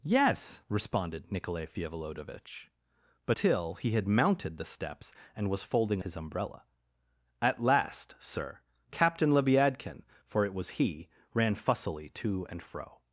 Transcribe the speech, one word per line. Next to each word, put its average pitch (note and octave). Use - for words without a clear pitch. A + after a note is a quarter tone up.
"Yes," B3
responded F2
Nikolay F2
Vsyevolodovitch, D#2
but A#2
till F#2
he A#2
had G2+
mounted G#2+
the E2
steps -
and G2+
was G2
folding G#2
his F2+
umbrella. D#2+
"At A#2
last, -
sir." -
Captain E3
Lebyadkin, C3+
for G#2
it G2
was F#2
he, E2+
ran A2+
fussily D#2
to F#2+
and E2+
fro. -